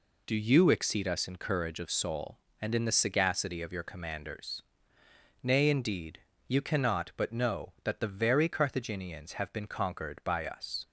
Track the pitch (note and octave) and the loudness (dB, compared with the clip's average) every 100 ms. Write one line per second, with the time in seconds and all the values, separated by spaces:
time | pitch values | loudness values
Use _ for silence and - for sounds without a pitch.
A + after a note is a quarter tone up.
0 | _ _ - A2 G#2+ C#3 F3+ G#2+ - G#2 | _ _ -4 -2 6 8 8 6 2 0
1 | F#2+ F2 - F#2 - F#2 E2 D#2+ E2+ - | 0 -2 -4 -6 -2 0 0 -4 -4 -2
2 | F2+ D#2 - - _ _ A2 A#2 A#2 G#2+ | -2 -4 -6 -12 _ _ -2 0 2 2
3 | G#2+ G2 F#2+ F2+ F#2+ E2+ E2 F2 - F#2+ | 2 4 2 2 -4 -4 -4 -6 -6 -8
4 | E2+ D#2 D2+ - - - _ _ _ _ | -6 -6 -8 -10 -10 -12 _ _ _ _
5 | - - _ _ B2+ C3+ D3 C#3+ A#2+ F#2+ | -20 -20 _ _ 2 4 4 2 0 -4
6 | D#2+ - _ _ _ C3 - D3 B2+ F#2 | -6 -12 _ _ _ -2 2 2 2 2
7 | - - G#2+ A#2 A#2+ F2 D2+ _ - - | -2 -4 -4 0 0 0 -6 _ -6 -2
8 | G#2+ G2 A2+ C3+ E3 - C#3+ C3+ A#2 G2+ | -4 0 2 4 2 2 0 0 -4 -6
9 | F#2 D#2 D#2 - G2 G#2+ G#2 - F#2+ F2 | -6 -8 -10 -6 -4 -4 -6 -2 -2 -2
10 | D#2 D2 - E2+ D#2 - - - - | -8 -6 -2 -2 -2 -8 -8 -8 -8